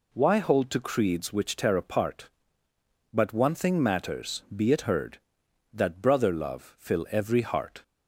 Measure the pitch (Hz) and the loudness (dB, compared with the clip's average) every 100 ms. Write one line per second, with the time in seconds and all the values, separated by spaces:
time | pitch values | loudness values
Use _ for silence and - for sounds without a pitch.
0 | _ 117 147 214 170 139 131 135 - - | _ 0 2 2 2 2 2 -4 -2 0
1 | 101 87 - 101 - - 117 92 - - | 0 0 -4 -4 -4 -2 0 0 0 -2
2 | 82 - - _ _ _ _ _ _ _ | -2 -6 -20 _ _ _ _ _ _ _
3 | _ 110 107 110 135 165 185 180 120 90 | _ -2 0 2 0 2 0 2 2 0
4 | - 67 55 - _ 101 107 147 - 82 | -4 -8 -8 -12 _ -2 2 2 0 -2
5 | 57 - _ _ _ _ _ 107 92 85 | -2 -14 _ _ _ _ _ -2 -2 2
6 | 117 139 110 82 71 64 - _ - 90 | 2 4 2 0 -6 -8 -16 _ -4 -2
7 | - 107 101 120 117 80 62 - _ _ | 0 -4 0 -2 0 -6 -6 -16 _ _